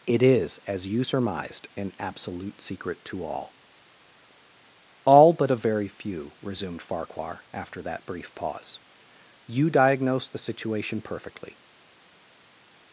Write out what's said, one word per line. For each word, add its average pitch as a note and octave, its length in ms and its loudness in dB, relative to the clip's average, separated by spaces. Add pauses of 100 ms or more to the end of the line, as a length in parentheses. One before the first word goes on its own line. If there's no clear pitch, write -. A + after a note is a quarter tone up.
"It A#2 160 4
is, A#2+ 420 4
as G2 220 -4
you A2 160 -2
surmised, A2+ 720 -2
an G2 240 -6
absolute F#2+ 640 -8
secret - 440 -6
to F#2 200 -8
all C2+ 300 -8 (1500)
all D3 280 10
but C#3 180 0
a B2+ 60 4
very G#2+ 320 0
few," D#2+ 520 -10
resumed F#2 400 -6
Farquhar, E2 720 -8
after F2+ 300 -10
that E2 240 -8
brief F2 260 -12
pause. - 460 -8 (680)
"You C3+ 240 0
diagnosed C3 640 2
the - 80 -8
situation G#2+ 600 -4
perfectly. - 580 -12 (1300)